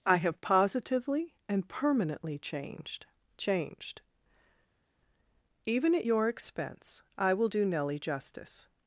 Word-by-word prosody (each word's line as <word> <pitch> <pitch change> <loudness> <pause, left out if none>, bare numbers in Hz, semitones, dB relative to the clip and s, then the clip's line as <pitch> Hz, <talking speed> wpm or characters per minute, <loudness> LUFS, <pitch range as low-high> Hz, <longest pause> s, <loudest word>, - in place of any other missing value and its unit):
"I 185 -1 +8
have 175 -1 -1
positively 255 - +2
and 195 -3 0
permanently 165 - 0
changed 145 -1 -8 0.3
changed. - - -3 1.6
Even 255 +10 +4
at 340 - -1
your 225 -1 +3
expense 235 - -6
I 190 -1 +4
will 225 +4 +3
do 210 -1 +1
Nellie 145 -5 -1
justice. 145 -3 -7
200 Hz, 110 wpm, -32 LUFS, 165-240 Hz, 1.6 s, I